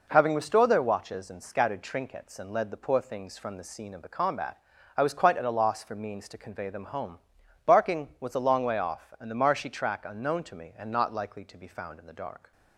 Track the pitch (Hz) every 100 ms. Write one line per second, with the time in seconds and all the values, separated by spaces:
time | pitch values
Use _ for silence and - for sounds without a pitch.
0 | _ 156 156 151 - 214 233 202 120 98
1 | - 95 95 92 - - 117 98 - 135
2 | 127 - - - 95 110 107 101 - 131
3 | - 107 92 - 110 95 87 - 104 92
4 | - - 185 127 71 - _ _ - -
5 | 143 143 180 180 123 113 110 107 - 107
6 | 107 101 - 110 120 104 98 101 98 139
7 | 107 85 _ _ _ _ - 185 214 165
8 | 143 - 127 131 131 131 123 110 87 78
9 | - - 113 113 139 139 131 - 120 101
10 | 95 104 135 170 156 82 82 - 110 120
11 | 120 107 104 - 95 90 92 - 87 80
12 | 82 80 92 - _ _ _